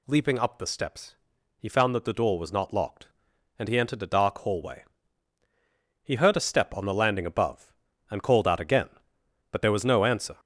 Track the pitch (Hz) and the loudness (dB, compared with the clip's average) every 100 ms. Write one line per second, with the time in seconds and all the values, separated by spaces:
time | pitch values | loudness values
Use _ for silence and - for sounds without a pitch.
0 | - 147 143 127 120 - 90 - - - | 0 0 2 0 -2 -4 -10 -6 -8 -8
1 | - _ _ _ _ _ 107 135 127 123 | -20 _ _ _ _ _ -2 2 2 2
2 | 117 107 113 87 82 98 95 101 82 _ | -4 0 0 0 -2 -4 -2 -2 -4 _
3 | - _ _ _ _ - 107 120 117 107 | -20 _ _ _ _ -10 -2 -2 -2 -6
4 | 95 98 101 - 110 92 71 64 - _ | -2 2 2 0 -6 -4 -6 -14 -20 _
5 | _ _ _ _ _ _ _ _ _ _ | _ _ _ _ _ _ _ _ _ _
6 | - 127 185 208 - - - - 98 98 | -6 2 4 4 0 0 0 -4 -2 0
7 | 110 98 85 92 82 - - _ _ _ | 0 0 -4 0 -2 -2 -20 _ _ _
8 | _ 101 - 117 95 85 85 131 - _ | _ -6 2 4 4 0 0 0 -2 _
9 | _ _ _ _ _ - 110 104 123 120 | _ _ _ _ _ -2 0 0 2 2
10 | 110 113 - - | 2 0 -6 -12